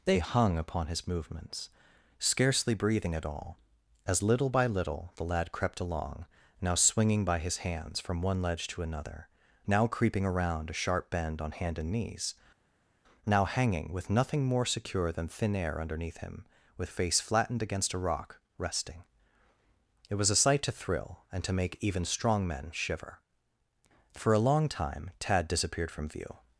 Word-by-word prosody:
They 190 Hz, +1 st, +5 dB
hung 115 Hz, -9 st, +3 dB
upon 80 Hz, 0 st, -4 dB
his 85 Hz, 0 st, -4 dB
movements, 85 Hz, -3 st, -6 dB, 0.5 s
scarcely 130 Hz, -2 st, +4 dB
breathing 105 Hz, -4 st, +1 dB
at 80 Hz, -, -5 dB
all, 75 Hz, 0 st, -9 dB, 0.5 s
as 95 Hz, 0 st, +3 dB
little 120 Hz, +6 st, +4 dB
by 130 Hz, -1 st, +4 dB
little 90 Hz, -, -3 dB
the 80 Hz, -, -6 dB
lad 85 Hz, 0 st, -2 dB
crept -, -, -3 dB
along, 85 Hz, -4 st, -5 dB, 0.3 s
now 90 Hz, -1 st, 0 dB
swinging 105 Hz, +4 st, +6 dB
by 85 Hz, -2 st, +2 dB
his 85 Hz, +1 st, -2 dB
hands 80 Hz, -3 st, -5 dB
from 90 Hz, -3 st, -5 dB
one 95 Hz, 0 st, 0 dB
ledge 85 Hz, -2 st, -2 dB
to 90 Hz, -, -6 dB
another, 80 Hz, -3 st, -8 dB, 0.4 s
now 100 Hz, +3 st, +5 dB
creeping 110 Hz, -4 st, +1 dB
around 85 Hz, -4 st, -1 dB
a -, -, -3 dB
sharp 90 Hz, -1 st, -1 dB
bend 80 Hz, -3 st, -3 dB
on 75 Hz, -1 st, -5 dB
hand 85 Hz, -1 st, -5 dB
and 80 Hz, 0 st, -4 dB
knees, 115 Hz, -1 st, -3 dB, 0.9 s
now 100 Hz, -2 st, +5 dB
hanging 95 Hz, -11 st, 0 dB
with 95 Hz, +2 st, -6 dB
nothing 130 Hz, +5 st, +2 dB
more 125 Hz, -1 st, +2 dB
secure 95 Hz, -7 st, -1 dB
than 80 Hz, 0 st, -5 dB
thin 105 Hz, +4 st, -1 dB
air 80 Hz, -4 st, -3 dB
underneath 80 Hz, +1 st, -6 dB
him, -, -, -12 dB, 0.3 s
with -, -, -6 dB
face 85 Hz, -2 st, +3 dB
flattened 115 Hz, +1 st, +1 dB
against 100 Hz, -2 st, 0 dB
a 90 Hz, -, -3 dB
rock, 90 Hz, -2 st, -4 dB, 0.2 s
resting. 85 Hz, +1 st, -4 dB, 1.0 s
It 100 Hz, -, -3 dB
was 105 Hz, 0 st, +5 dB
a -, -, +2 dB
sight 140 Hz, +6 st, +7 dB
to -, -, 0 dB
thrill -, -, -5 dB
and 90 Hz, -1 st, -6 dB
to -, -, -1 dB
make 90 Hz, -4 st, -1 dB
even 100 Hz, -5 st, -1 dB
strong 105 Hz, +4 st, +2 dB
men 80 Hz, -1 st, -6 dB
shiver. -, -, -4 dB, 0.9 s
For 110 Hz, -, +2 dB
a 105 Hz, -, +7 dB
long 145 Hz, +7 st, +4 dB
time -, -, -5 dB
Tad -, -, +2 dB
disappeared 85 Hz, -1 st, -1 dB
from 75 Hz, +1 st, -7 dB
view. -, -, -12 dB
90 Hz, 170 wpm, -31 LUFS, 85-110 Hz, 1.0 s, sight